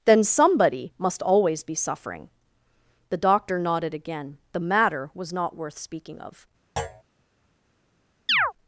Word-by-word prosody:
"Then 220 -1 +7
somebody 295 - +5
must 185 0 -2
always 185 -5 +2
be 160 - -9
suffering." 155 - -4 0.8
The 185 - -3
doctor 195 0 +2
nodded 170 -2 -2
again; 150 -2 -10
the 180 - -5
matter 180 -5 +1
was 185 -2 -10
not 175 -2 -5
worth 155 -3 -11
speaking 160 -1 -11
of. - - -18
175 Hz, 120 wpm, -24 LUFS, 160-195 Hz, 0.8 s, Then